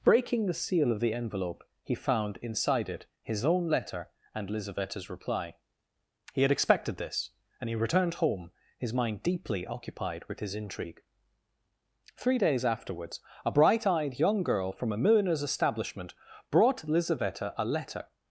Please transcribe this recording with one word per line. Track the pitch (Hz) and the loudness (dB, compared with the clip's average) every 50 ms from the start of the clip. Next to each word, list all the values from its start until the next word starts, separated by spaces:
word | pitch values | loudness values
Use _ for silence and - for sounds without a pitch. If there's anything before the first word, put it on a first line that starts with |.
| - | 6
Breaking | - 208 254 247 - 240 226 214 | 6 6 6 4 0 -2 0 0
the | 190 160 | -2 -2
seal | - - - 185 170 147 123 | -4 -4 0 2 2 4 4
of | 113 104 | 2 2
the | 117 113 110 | 0 0 0
envelope, | 120 120 107 104 98 92 87 85 - - _ _ _ _ | -2 -4 -4 -2 -2 -2 -2 -4 -8 -14 _ _ _ _
he | - 123 | -6 -6
found | - - - 127 113 107 104 101 - | -2 0 0 0 0 0 -2 -4 -6
inside | - 117 110 - - - 139 123 107 92 | -6 -6 -4 -2 0 0 0 0 0 -2
it | 87 - - _ _ _ | -6 -8 -10 _ _ _
his | _ - 113 101 107 | _ -4 -4 0 2
own | 151 175 185 175 165 | 2 2 2 2 0
letter | 151 131 110 - - 90 82 - _ _ _ _ _ | 0 0 -2 -4 -6 -6 -6 -8 _ _ _ _ _
and | 107 104 90 | -6 -4 -2
Lizaveta's | 107 107 98 101 95 101 98 95 - 101 90 - | -4 -4 -4 -4 -4 -4 -4 -4 -4 -10 -8 -8
reply. | 92 87 - - 113 98 87 85 - _ _ _ _ _ _ _ _ _ _ _ _ _ _ - _ | -10 -8 -4 -2 -2 -2 -2 -6 -10 _ _ _ _ _ _ _ _ _ _ _ _ _ _ -6 _
He | 139 | 0
had | 131 135 | 2 2
expected | 139 - - - - - - - 95 | 2 0 4 2 2 2 2 -6 -4
this, | - 87 80 - - - - _ _ _ _ _ _ | -4 -6 -6 -6 -10 -10 -10 _ _ _ _ _ _
and | 123 117 | -6 -4
he | 113 | 0
returned | 110 113 110 - 185 185 170 - | 0 0 2 2 2 2 0 0
home, | - 170 147 107 90 87 85 _ _ _ _ _ _ | 0 -2 0 0 -2 -6 -12 _ _ _ _ _ _
his | - 113 113 | -6 -2 -2
mind | 127 120 113 104 98 | -2 -2 -2 -4 -2
deeply | - 175 185 180 - - 113 110 - | 0 -2 -2 -2 -4 -4 -4 -4 -2
occupied | - 120 127 - - - - 101 90 82 85 - | -4 -6 -6 -8 -12 -8 -6 -4 -4 -4 -6 -8
with | - 101 - | -10 -8 -6
his | 110 98 92 | -6 -6 -4
intrigue. | 107 107 98 - - 90 85 85 - _ _ _ _ _ _ _ _ _ _ _ _ _ _ _ _ _ _ _ _ _ - _ | -6 -6 -6 -6 -6 -6 -8 -8 -16 _ _ _ _ _ _ _ _ _ _ _ _ _ _ _ _ _ _ _ _ _ -20 _
Three | - - 247 262 233 | -2 0 0 2 4
days | 208 165 139 123 127 | 4 2 2 2 2
afterwards, | 120 113 - - - 92 85 85 82 - - _ - - - - | 0 -2 -2 -4 -8 -6 -6 -6 -8 -10 -16 _ -20 -20 -4 -4
a | 123 | 2
bright | 98 147 151 180 226 220 - | 6 6 6 6 6 4 2
eyed | 202 180 160 151 143 127 | 2 2 2 0 -2 0
young | 123 151 190 220 208 | 2 2 2 2 2
girl | 165 131 113 98 92 95 | 2 2 2 2 0 -2
from | - - 127 113 | -4 -2 -2 -2
a | 104 | 0
milliner's | 104 131 202 226 214 202 185 165 143 143 | 2 4 6 6 6 4 2 0 0 0
establishment | 139 - - 170 147 113 110 104 - - 95 90 90 - _ - - - - _ _ | -4 -2 0 0 0 0 -2 -6 -4 -6 -8 -10 -10 -12 _ -20 -20 -20 -20 _ _
brought | - 165 208 247 254 - - | 4 6 6 6 2 0 -2
Lizaveta | 156 151 170 165 - - - 113 98 92 - 104 101 - | 0 0 0 2 0 0 0 0 -2 0 -2 -4 -4 -2
a | - 110 | -2 0
letter. | 110 143 156 143 - - - - _ _ _ _ _ | 0 0 -2 -4 -6 -8 -10 -10 _ _ _ _ _